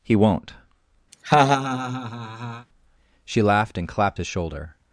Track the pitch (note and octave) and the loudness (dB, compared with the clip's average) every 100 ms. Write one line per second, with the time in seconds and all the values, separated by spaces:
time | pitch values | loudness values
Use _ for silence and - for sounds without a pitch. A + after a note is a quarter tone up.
0 | - A2 G#2+ F2+ - - _ _ _ _ | 2 4 4 2 -6 -20 _ _ _ _
1 | _ - - D3 C3+ C3+ C3+ B2+ B2+ B2+ | _ -20 2 4 6 2 -2 -6 -6 -8
2 | A#2 A#2+ A2 A2+ A#2+ A#2 - _ _ _ | -10 -12 -12 -12 -12 -14 -18 _ _ _
3 | _ _ - A#2+ G#2 G#2 G#2+ - E2+ - | _ _ -4 2 4 2 0 -6 -6 -2
4 | G2+ - F2 F#2+ E2 D2 D#2+ _ _ | -2 -2 -6 -6 -6 -8 -14 _ _